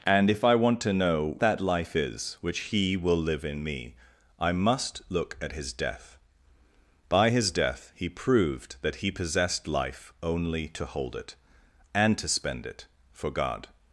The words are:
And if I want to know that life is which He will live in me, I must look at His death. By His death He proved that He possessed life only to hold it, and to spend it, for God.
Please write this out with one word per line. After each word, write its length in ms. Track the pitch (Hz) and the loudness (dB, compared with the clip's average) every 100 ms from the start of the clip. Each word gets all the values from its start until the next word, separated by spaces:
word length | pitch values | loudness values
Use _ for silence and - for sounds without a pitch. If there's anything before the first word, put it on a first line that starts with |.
And 260 | 95 98 98 | 4 4 6
if 120 | 104 | 4
I 120 | 120 | 4
want 240 | 120 120 120 | 6 4 2
to 120 | 107 | 0
know 420 | 95 90 80 78 - | 2 2 2 0 2
that 200 | 113 101 | 0 2
life 360 | 95 87 82 - | 0 0 0 -2
is 420 | 67 55 - - | -2 -4 -12 -6
which 300 | 87 - - | -6 -6 -2
He 240 | 107 92 95 | 0 2 2
will 220 | 87 85 | 2 2
live 260 | 80 78 | 2 -2
in 200 | 76 73 | -4 -6
me, 320 | 76 67 60 - - _ _ _ | -6 -6 -8 -16 -20 _ _ _
I 120 | 85 | 0
must 500 | 90 104 135 - - - | 2 2 2 -4 -10 -4
look 260 | 87 - - | -4 -4 -8
at 120 | 73 | -8
His 200 | 69 67 | -8 -10
death. 440 | - 73 - - - _ _ _ _ _ _ _ _ _ | -6 -6 -6 -18 -20 _ _ _ _ _ _ _ _ _
By 220 | 92 113 | 4 4
His 200 | 120 101 | 4 0
death 400 | 87 67 62 - - | 0 0 -2 -16 -8
He 140 | 85 | -8
proved 680 | - - 123 82 65 - - | -4 4 4 4 0 -10 -6
that 160 | 80 - | -6 -2
He 120 | 98 | -6
possessed 580 | 90 87 90 90 - - | -4 -2 0 0 -2 -2
life 460 | 71 65 - - _ | -2 -4 -8 -20 _
only 460 | 85 85 85 80 78 | -2 -2 0 -2 -6
to 160 | - 71 | -8 -8
hold 300 | 73 64 58 | -6 -6 -8
it, 200 | - - _ _ _ _ _ | -12 -20 _ _ _ _ _
and 240 | 101 110 101 | 2 2 2
to 80 | 80 | -2
spend 380 | - 76 62 58 | -4 -4 -6 -10
it, 200 | - - _ _ | -14 -20 _ _
for 200 | - 78 | -8 -4
God. 360 | 71 67 52 - _ _ | -2 -2 -4 -12 _ _